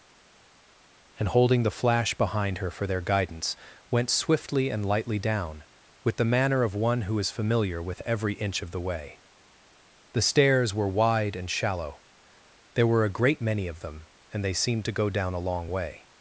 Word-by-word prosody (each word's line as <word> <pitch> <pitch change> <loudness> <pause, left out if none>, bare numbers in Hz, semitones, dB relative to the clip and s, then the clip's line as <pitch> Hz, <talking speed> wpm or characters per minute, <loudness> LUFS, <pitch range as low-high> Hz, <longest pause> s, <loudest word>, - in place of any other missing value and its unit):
and 105 - 0
holding 125 +2 +5
the 110 - +2
flash 120 -2 +2
behind 100 -4 -1
her 90 -2 -4
for 100 +4 -5
their 95 -1 -2
guidance, 90 -3 -1 0.4
went 120 0 +2
swiftly 140 -4 +2
and 105 -1 -3
lightly 105 +2 0
down, 95 -8 -3 0.4
with - - 0
the 120 - +2
manner 130 +2 +3
of 105 -4 -1
one 115 +3 +1
who 105 +2 -2
is 100 - 0
familiar 105 -6 -1
with 90 0 -8
every 110 -3 -1
inch 100 -3 -3
of 85 - -9
the 90 - -6
way. 85 -6 -7 0.9
The - - 0
stairs 130 -7 +5
were 105 -2 0
wide 110 0 +2
and 90 0 -7
shallow. - - -3 0.7
There 120 - +4
were 115 -1 +4
a 105 - +1
great 125 +8 +2
many 110 -4 -1
of 85 -1 -9
them 75 0 -12 0.3
and 105 -2 -5
they 95 - 0
seemed 110 +4 0
to 115 - -2
go 105 +1 0
down 95 -2 -2
a 90 - -4
long 90 -1 -4
way. 90 -2 -6
105 Hz, 185 wpm, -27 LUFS, 95-115 Hz, 0.9 s, holding